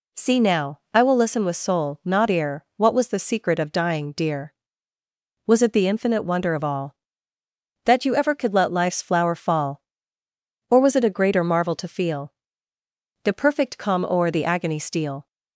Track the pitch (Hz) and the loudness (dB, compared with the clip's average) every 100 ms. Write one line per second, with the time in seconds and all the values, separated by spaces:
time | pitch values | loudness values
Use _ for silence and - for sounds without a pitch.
0 | _ - - 254 214 170 139 143 _ 220 | _ -6 0 2 2 2 -2 -10 _ 2
1 | 254 254 226 240 185 170 - 180 147 143 | 4 4 2 0 -2 -2 -2 -2 -2 -6
2 | 180 190 226 180 147 139 _ - 220 226 | -2 0 2 0 -2 -6 _ 0 2 2
3 | 240 196 - 226 - 165 151 180 170 156 | -2 -4 -4 -4 -2 -2 -2 -2 -2 -4
4 | 147 147 160 143 139 _ _ _ _ _ | -6 -4 -4 -4 -10 _ _ _ _ _
5 | _ _ _ _ - 226 240 214 185 214 | _ _ _ _ 2 2 4 2 0 0
6 | 233 220 160 180 180 156 147 139 139 _ | -2 -2 -2 -2 -2 -2 -2 -4 -8 _
7 | _ _ _ _ _ _ _ _ - 247 | _ _ _ _ _ _ _ _ 2 2
8 | 269 262 294 294 226 196 180 175 180 - | 2 0 0 -2 0 2 0 0 -2 -4
9 | - 175 170 170 - 160 143 147 _ _ | -2 0 0 -2 -2 -2 -2 -8 _ _
10 | _ _ _ _ _ _ _ 247 277 262 | _ _ _ _ _ _ _ 4 4 4
11 | 233 185 190 185 170 170 175 165 170 - | 0 2 0 2 2 0 0 -4 -8 -4
12 | 170 147 147 _ _ _ _ _ _ _ | -4 -4 -10 _ _ _ _ _ _ _
13 | _ _ - - 294 294 269 - 208 180 | _ _ -4 0 0 0 -4 -4 -2 -2
14 | 180 180 170 160 160 175 170 151 - 165 | 0 0 0 0 -2 -2 -4 -6 -6 -6
15 | 151 139 _ _ _ | -6 -8 _ _ _